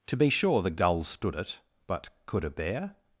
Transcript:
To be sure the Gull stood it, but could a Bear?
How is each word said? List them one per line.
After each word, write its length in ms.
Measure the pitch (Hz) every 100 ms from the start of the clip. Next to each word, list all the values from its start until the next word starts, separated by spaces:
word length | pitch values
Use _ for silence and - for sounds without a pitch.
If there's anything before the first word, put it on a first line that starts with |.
| -
To 100 | 131
be 120 | 147
sure 320 | - 196 123
the 100 | 92
Gull 320 | 82 87 85
stood 320 | 80 - 101
it, 240 | - - - _ _ -
but 220 | 87 - _
could 180 | - 104
a 60 | 76
Bear? 460 | 69 80 120 196 - _ _